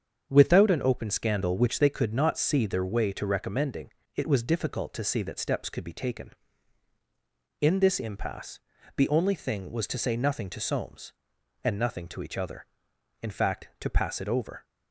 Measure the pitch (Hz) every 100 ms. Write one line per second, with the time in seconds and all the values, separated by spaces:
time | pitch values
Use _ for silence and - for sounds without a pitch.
0 | _ _ _ 139 139 180 208 156 123 127
1 | 110 - 110 104 90 92 117 - 143 -
2 | 113 113 156 - - 147 104 92 92 113
3 | 104 95 101 98 110 107 147 80 71 _
4 | _ - 135 135 120 165 - - 78 -
5 | 107 113 90 - - 135 - - 85 -
6 | 127 117 - - _ _ _ _ _ _
7 | _ _ _ _ _ _ 147 190 190 -
8 | 113 101 - - - - _ _ - -
9 | 139 151 190 196 - 104 90 117 - 131
10 | 131 117 139 135 98 - - 139 78 -
11 | - _ _ _ _ _ 120 101 117 -
12 | 85 - 78 - 92 - - _ _ _
13 | _ _ 110 - 104 95 - _ - -
14 | 85 - 98 123 - - _ _ _